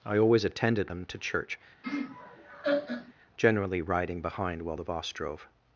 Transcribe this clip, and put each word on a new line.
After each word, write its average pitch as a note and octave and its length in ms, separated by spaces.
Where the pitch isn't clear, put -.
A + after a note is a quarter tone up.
I G#2 140
always A2 260
attended G#2+ 460
them F2+ 200
to - 120
church, - 400
generally G2 460
riding F2 400
behind E2+ 400
while E2 160
the E2 80
Boss E2 280
drove. D2+ 380